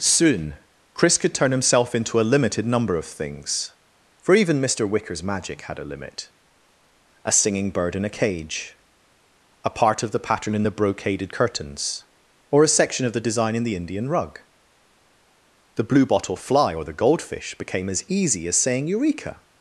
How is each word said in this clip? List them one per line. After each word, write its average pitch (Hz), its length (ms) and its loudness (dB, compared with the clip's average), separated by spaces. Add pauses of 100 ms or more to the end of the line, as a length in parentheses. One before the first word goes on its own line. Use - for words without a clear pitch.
Soon 90 540 2 (400)
Chris - 240 4
could 175 140 0
turn 135 180 2
himself 127 420 2
into 117 260 0
a 113 60 4
limited 113 400 2
number 117 300 0
of 80 100 -4
things, - 680 -8 (440)
for - 160 2
even 170 260 4
Mister 127 280 -2
Wicker's 98 340 -4
magic 90 480 -8
had 76 80 -8
a 73 80 -12
limit: 71 460 -12 (920)
a - 80 -2
singing 98 380 2
bird 87 260 -2
in 98 80 -2
a 104 60 -2
cage, 85 680 -4 (880)
a - 60 -2
part 110 320 2
of 110 100 -4
the 120 80 -2
pattern 107 360 -2
in 107 80 0
the 107 100 2
brocaded 98 640 -2
curtains, - 720 -4 (480)
or 147 120 6
a 151 120 4
section 151 320 0
of 113 60 -2
the 113 120 -2
design 113 300 0
in 117 80 0
the 117 120 -2
Indian 90 320 -6
rug. 135 340 -4 (1400)
The 107 120 -2
bluebottle 113 460 4
fly 123 400 2
or 80 80 -4
the 78 100 -8
goldfish - 640 0
became 95 320 -4
as 95 180 -4
easy 156 400 0
as 85 80 -2
saying 131 300 0
"Eureka!" 220 560 -4 (200)